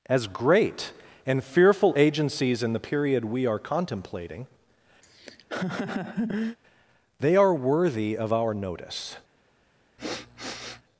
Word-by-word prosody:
As 130 -3 +1
great 95 - +2 0.3
and 130 0 0
fearful 185 +6 +5
agencies 145 -4 +2
in 115 -1 -1
the 110 - -2
period 135 -2 -1
we 125 +4 -2
are 105 -3 -1
contemplating, 110 - -6 2.7
they 150 +8 +3
are 195 -2 +7
worthy 130 -6 0
of 110 -1 -4
our 115 -1 +1
notice. 95 -5 -8
130 Hz, 95 wpm, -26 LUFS, 110-150 Hz, 2.7 s, are